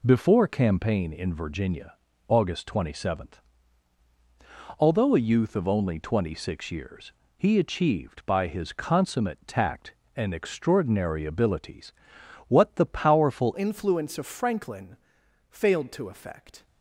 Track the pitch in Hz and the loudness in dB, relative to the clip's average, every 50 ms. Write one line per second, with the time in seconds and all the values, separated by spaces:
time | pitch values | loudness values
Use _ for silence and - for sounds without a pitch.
0 | - 120 127 120 - 170 202 240 214 - - - 127 110 98 90 - 113 107 98 | 6 6 4 4 6 6 6 6 6 2 2 2 4 4 4 2 2 0 0 0
1 | 90 80 78 76 90 92 85 78 82 76 76 95 98 92 87 69 - - - _ | -2 -4 -6 -6 -4 -4 -4 -4 -6 -6 -4 -2 -2 -2 -2 -4 -6 -16 -20 _
2 | _ _ _ _ _ - 117 117 107 90 104 - - - - 107 90 76 69 - | _ _ _ _ _ 0 2 2 2 0 -4 -8 -10 -6 -4 -4 -4 -4 -8 -6
3 | - 95 82 69 67 - - _ _ _ _ _ _ _ _ _ _ _ _ _ | -4 -4 -4 -4 -8 -20 -20 _ _ _ _ _ _ _ _ _ _ _ _ _
4 | _ _ _ _ _ _ _ _ - - - - - - - - 151 156 165 208 | _ _ _ _ _ _ _ _ -20 -20 -20 -20 -18 -18 -2 2 2 4 4 4
5 | 247 285 254 147 117 110 113 117 110 104 - 107 85 95 101 107 101 92 85 80 | 2 4 4 2 4 4 4 4 2 0 -2 -2 0 0 0 0 0 -2 -4 -6
6 | - - 123 107 90 78 80 - - - 80 - - - 90 78 64 - - - | -4 -2 0 0 0 -2 -8 -8 -8 -8 -8 -8 -8 -8 -8 -8 -10 -12 -18 -20
7 | - - _ _ _ _ _ _ - 196 220 202 170 - - - 185 156 107 80 | -20 -20 _ _ _ _ _ _ 0 2 2 2 2 0 -2 0 0 0 0 -2
8 | 62 - _ - _ - 98 95 92 85 - 92 82 - - - - - 165 180 | -4 -12 _ -12 _ 0 0 0 0 -2 -4 -6 -8 -6 -8 -10 -2 0 2 2
9 | 190 - - 127 107 90 73 _ _ - - 120 110 80 64 - - - _ _ | 2 0 0 -2 -2 -2 -4 _ _ -6 -2 0 0 0 -2 -8 -16 -20 _ _
10 | _ _ _ - 113 98 85 80 - - - - - 165 180 202 170 120 107 101 | _ _ _ -6 -6 -4 -6 -6 -8 -12 -14 -6 0 2 2 2 2 2 0 0
11 | 90 82 78 78 76 78 80 92 117 110 90 78 - - - - - - _ _ | 2 0 -2 -4 -4 -6 0 0 2 2 0 -2 -6 -14 -20 -20 -20 -20 _ _
12 | _ _ - - - - - - - _ 123 156 208 - _ - 170 - - - | _ _ -20 -20 -20 -20 -20 -20 -4 _ 4 4 4 4 _ -2 -2 -2 -2 0
13 | - 156 151 156 156 139 - - 127 117 - - 196 208 214 - - 202 180 170 | 4 4 6 6 4 2 0 0 -2 -2 0 -2 -4 -4 -4 -2 0 0 0 0
14 | 151 147 - - 139 - - - 247 247 226 208 - - 107 95 95 90 110 _ | -2 -6 -8 -10 -10 -10 -6 -2 -2 -2 -2 -2 -6 -10 -12 -12 -14 -18 -20 _
15 | _ _ _ _ _ _ _ _ _ _ _ - - 208 190 160 139 123 - - | _ _ _ _ _ _ _ _ _ _ _ 0 2 2 2 2 0 -6 -10 -10
16 | 123 92 - - - - - - _ - - - _ _ _ _ | -10 -12 -12 -14 -16 -16 -16 -16 _ -20 -20 -20 _ _ _ _